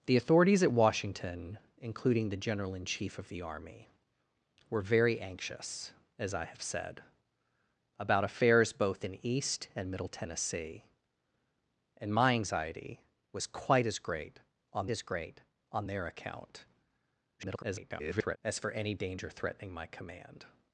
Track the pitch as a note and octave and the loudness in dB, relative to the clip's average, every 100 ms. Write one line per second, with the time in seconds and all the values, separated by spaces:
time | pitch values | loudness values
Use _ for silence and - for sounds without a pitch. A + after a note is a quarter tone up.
0 | - B2+ - E3 F3 G3+ E3+ A#2 A2 - | 4 2 8 8 8 6 6 6 6 4
1 | G#2 - F#2 F2 F2 G#2 _ _ A#2 G#2+ | -6 -6 -8 -8 -10 -12 _ _ -12 0
2 | C3 A#2 A2 F#2+ A2+ G2+ F#2+ F#2+ F2 - | 2 4 2 -2 -2 -2 -4 -6 -6 -4
3 | F#2+ - F#2 F2+ E2+ D#2 E2+ - - _ | -6 -8 -12 -10 -8 -10 -12 -18 -20 _
4 | _ _ _ _ _ _ _ A2+ F#2+ A#2 | _ _ _ _ _ _ _ -2 4 6
5 | A#2 A2+ F#2+ F2+ - - - - - - | 6 2 -6 -8 -10 -10 -10 -10 -12 -18
6 | _ - G2+ F2 E2 - - F2 F2 - | _ -8 -4 -4 -6 -8 -6 -6 -6 -12
7 | - _ _ _ _ _ _ _ _ - | -20 _ _ _ _ _ _ _ _ -8
8 | G#2 G2+ G2+ - A#2+ A#2 A2 - G2+ F#2 | 2 4 4 4 8 8 6 4 0 0
9 | F#2+ F#2+ A#2+ B2+ - - - A#2 F#2+ F#2 | -6 -6 -2 -2 -2 -6 -6 -6 -6 -4
10 | F#2 - E2+ E2+ - F2+ D#2+ D2+ _ _ | -6 -6 -8 -6 -4 -4 -6 -12 _ _
11 | _ _ _ _ _ _ _ _ _ _ | _ _ _ _ _ _ _ _ _ _
12 | G#2 G#2+ B2+ A#2+ G2 E2+ D#2+ - - - | 0 4 4 4 0 -2 -4 -8 -12 -16
13 | _ _ _ G2+ - - - C3 A#2 - | _ _ _ -10 -8 -8 2 4 4 -2
14 | - D#2+ D2+ - _ _ _ G#2 F#2+ F2+ | -4 -6 -6 -16 _ _ _ -6 -4 -4
15 | - F2 E2 - _ _ _ A2+ G2 G2 | -4 -6 -6 -14 _ _ _ -6 -4 -4
16 | E2 - - - - - - _ _ _ | -6 -8 -12 -12 -14 -20 -20 _ _ _
17 | _ _ _ _ F#2+ - G#2+ G2 - D#2+ | _ _ _ _ -8 -6 -6 -8 -8 -8
18 | D#2 F#2 - E2+ A2 - G#2+ A2 G#2+ G2 | -4 -2 -4 -6 -6 -6 -6 -4 -6 -4
19 | F#2 F#2 D#2+ - F#2 - G2 E2+ E2 - | -6 -8 -12 -8 -8 -8 -12 -12 -12 -14
20 | F2 F2 - - - _ _ | -16 -16 -18 -20 -20 _ _